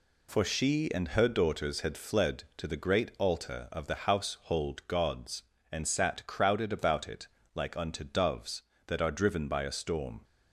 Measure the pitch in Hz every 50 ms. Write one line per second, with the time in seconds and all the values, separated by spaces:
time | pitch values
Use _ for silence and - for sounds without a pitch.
0 | _ _ _ _ _ - - 110 104 - - - 131 135 147 151 156 - - 90
1 | 90 - - 110 113 120 113 104 90 80 73 - 78 73 73 - - 80 76 -
2 | - - - 107 92 73 65 - - _ _ - - 78 80 73 - 90 95 110
3 | 117 - - - 101 95 82 - - - 64 62 60 - - 80 73 - 78 -
4 | - - 101 98 - - - - _ - 85 80 73 71 69 - _ - 90 87
5 | 85 76 65 64 60 - - - _ _ _ _ _ _ - 80 80 - - -
6 | 95 85 - - - - - - 101 98 104 104 113 101 104 85 - 82 78 76
7 | - - 57 - - - _ _ _ _ _ 82 73 71 - - 85 80 76 -
8 | 78 69 - 101 92 82 65 57 55 - - - _ _ _ _ _ - 87 80
9 | 82 80 76 82 98 101 82 85 76 69 76 69 69 69 - - - - 85 78
10 | 69 62 57 55 - _ _ _ _ _